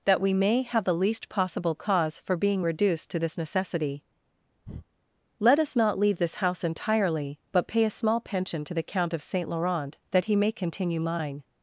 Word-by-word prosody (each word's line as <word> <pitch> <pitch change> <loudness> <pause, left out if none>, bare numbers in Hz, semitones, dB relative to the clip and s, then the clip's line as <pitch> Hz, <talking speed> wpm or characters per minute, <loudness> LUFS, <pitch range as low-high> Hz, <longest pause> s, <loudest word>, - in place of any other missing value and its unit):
That 195 -2 +5
we 195 0 +2
may 205 +7 +3
have 235 -3 0
the 180 -2 +1
least 200 +6 -1
possible 175 -4 -1
cause 165 -4 0
for 185 - -2
being 195 +1 +1
reduced 165 0 0
to 170 - -2
this 165 0 -2
necessity, 160 -4 -2 1.3
let 245 +7 +7
us 310 -3 +1
not 220 -5 +2
leave 205 -2 +2
this 170 -2 0
house 180 -2 0
entirely, 165 -5 -1
but 180 -2 +2
pay 225 0 +2
a 220 - +1
small 225 +2 +1
pension 185 -8 -3
to 175 - -5
the 165 - 0
Count 175 -1 -2
of 160 - -3
Saint 175 +1 -2
Laurent, 165 -4 -2
that 185 +1 +3
he 210 -1 +2
may 205 +2 +3
continue 175 -4 -3
mine. 160 -4 -4
180 Hz, 190 wpm, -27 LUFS, 165-205 Hz, 1.3 s, let